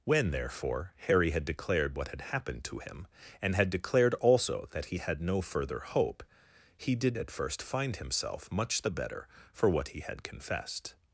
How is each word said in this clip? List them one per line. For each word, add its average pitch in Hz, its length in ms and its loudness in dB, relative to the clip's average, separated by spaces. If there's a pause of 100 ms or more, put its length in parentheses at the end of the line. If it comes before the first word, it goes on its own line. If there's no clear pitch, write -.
When, 127 280 4
therefore, 65 640 -4 (140)
Harry 90 240 6
had 76 140 -2
declared 73 500 0
what 71 140 -4
had - 120 -10
happened 62 440 -6
to - 140 -8
him, - 280 -12 (360)
and 98 120 0
had 95 160 4
declared 120 460 4
also - 560 4
that 80 140 -6
he 90 120 -4
had 80 220 -2
no 92 220 0
further 67 380 -4
hope, - 440 -2 (520)
he 131 200 0
did 120 220 0
at - 140 -4
first - 320 -6
find 131 340 -4
himself - 560 -6
much 110 300 -2
the 107 80 0
better 62 360 -6 (260)
for - 160 4
what 76 200 4
he - 120 -10
had - 220 -10
confessed. - 720 -8 (180)